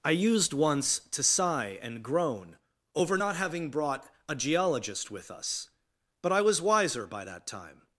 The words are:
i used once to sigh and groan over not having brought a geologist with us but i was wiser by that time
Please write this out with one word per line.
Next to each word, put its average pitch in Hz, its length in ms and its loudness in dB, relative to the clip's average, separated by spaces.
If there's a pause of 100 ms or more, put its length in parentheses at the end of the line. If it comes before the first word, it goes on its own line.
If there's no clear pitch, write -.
i 156 80 2
used 196 400 4
once 143 500 2 (100)
to - 100 -4
sigh 135 580 2
and 117 220 -8
groan 120 560 -2 (380)
over 185 240 2
not 202 180 0
having 170 340 -2
brought 143 400 -2 (200)
a 156 80 -2
geologist 135 760 0
with 98 180 -12
us - 420 -8 (500)
but 175 100 0
i 196 120 4
was 202 180 4
wiser 175 460 2
by 98 180 -10
that 92 240 -14
time 80 400 -16 (120)